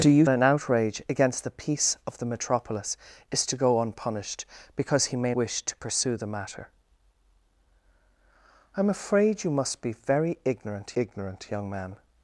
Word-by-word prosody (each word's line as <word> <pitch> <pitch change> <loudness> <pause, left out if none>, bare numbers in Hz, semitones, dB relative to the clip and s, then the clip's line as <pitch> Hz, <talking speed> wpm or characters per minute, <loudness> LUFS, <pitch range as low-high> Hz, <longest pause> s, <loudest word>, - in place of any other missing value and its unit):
Do 150 - +8
you 145 +2 +9
an 130 -1 +4
outrage 125 -6 +4
against 130 -3 +2
the - - -3
peace 150 -2 +1
of - - -9
the 120 - -4
Metropolis 120 -2 -2 0.4
is - - +2
to 130 - 0
go 125 -3 +4
unpunished 110 -2 -5 0.3
because 140 -2 +3
he 130 - -5
may 125 0 0
wish 120 -3 0
to - - -3
pursue 125 -3 0
the 110 - -7
matter? 105 -2 -9 2.1
I'm 195 +1 +3
afraid 205 +1 +2
you 175 - 0
must 135 -2 -1
be 120 - -3
very 140 +9 0
ignorant 105 -3 -4
ignorant, 100 -5 -5
young 100 -2 -5
man." 95 0 -8
125 Hz, 155 wpm, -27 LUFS, 110-140 Hz, 2.1 s, you